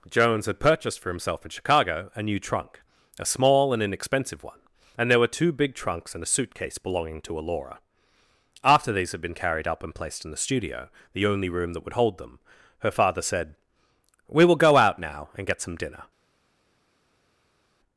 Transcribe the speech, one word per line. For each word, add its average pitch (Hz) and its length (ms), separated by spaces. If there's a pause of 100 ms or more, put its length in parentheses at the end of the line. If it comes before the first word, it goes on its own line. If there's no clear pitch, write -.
Jones 117 380
had 104 120
purchased 151 400
for - 100
himself 87 360
in - 60
Chicago 98 640
a 107 80
new 104 160
trunk - 420 (380)
a - 60
small 139 480
and 110 100
inexpensive 101 600
one - 160 (380)
and 120 140
there 120 80
were 120 80
two 170 240
big 139 240
trunks - 400
and 87 80
a - 80
suitcase - 460
belonging 82 440
to 82 160
Alora. 78 420 (840)
After 139 280
these 95 220
had 87 80
been 85 120
carried 82 340
up 82 160
and 82 120
placed - 300
in 78 60
the 76 60
studio 73 520 (240)
the 98 120
only 101 240
room 87 240
that 82 100
would - 120
hold 113 220
them 60 220 (400)
her 110 120
father 92 300
said: 82 340 (720)
"We 165 160
will 175 100
go 151 220
out 107 220
now 73 360
and 98 120
get 92 140
some 87 140
dinner. 71 300 (1900)